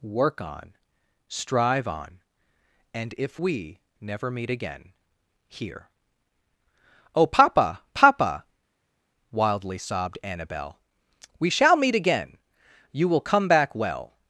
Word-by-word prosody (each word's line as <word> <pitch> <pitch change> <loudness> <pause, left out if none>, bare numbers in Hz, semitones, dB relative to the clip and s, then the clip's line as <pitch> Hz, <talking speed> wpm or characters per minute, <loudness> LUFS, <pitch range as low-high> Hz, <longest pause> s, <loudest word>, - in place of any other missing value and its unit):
Work 120 +7 -2
on; - - -14 0.5
strive 125 0 -1
on; 90 0 -10 0.7
and 115 0 -8
if 140 +4 -7
we 165 - -5 0.2
never 105 +4 -8
meet 120 0 -7
again 95 -7 -9 0.5
here" - - -13 1.3
"Oh, 160 0 +5
papa, 270 - +4
papa," 280 0 +5 0.9
wildly 100 -4 -2
sobbed 90 -3 -6
Annabel, 85 -6 -10 0.6
"we 170 +2 +1
shall 305 - +6
meet 265 -5 +1
again! 180 -5 -1 0.5
You 170 +7 0
will 160 -3 +2
come 205 +5 0
back 155 -5 +4
well." - - -6
125 Hz, 110 wpm, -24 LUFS, 105-170 Hz, 1.3 s, shall